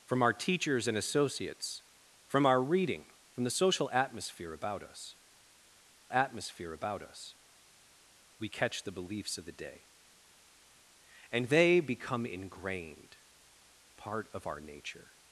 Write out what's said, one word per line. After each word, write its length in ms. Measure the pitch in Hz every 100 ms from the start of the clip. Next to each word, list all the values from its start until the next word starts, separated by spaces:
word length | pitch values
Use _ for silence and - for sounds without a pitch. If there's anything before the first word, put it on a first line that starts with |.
From 180 | - 127
our 100 | 120
teachers 540 | 107 - 180 156 127 113
and 100 | 107
associates, 840 | - 147 139 - 82 - - - - - - -
from 200 | - 139
our 160 | 139 127
reading, 500 | 131 180 170 82 - - -
from 160 | -
the 40 | 123
social 400 | - 190 180 143
atmosphere 640 | 123 135 113 - - 82
about 300 | 80 104 98
us 320 | 78 - - - - - - - - - - - -
atmosphere 600 | 127 135 117 - - 85
about 300 | 80 104 95
us, 320 | 76 - - - - - - - - - - - - -
we 120 | 107
catch 340 | - 120 -
the 80 | -
beliefs 460 | 92 90 104 - -
of 80 |
the 60 | 82
day, 360 | 71 76 71 - - - - - - - - - - - - - - -
and 140 | 120 123
they 340 | 151 175 175
become 460 | 139 120 - 120 117
ingrained, 920 | 90 95 92 95 92 82 71 - - - - - - - - - -
part 340 | - 110 104
of 120 | 98 87
our 140 | 73
nature. 580 | 76 73 - - - - -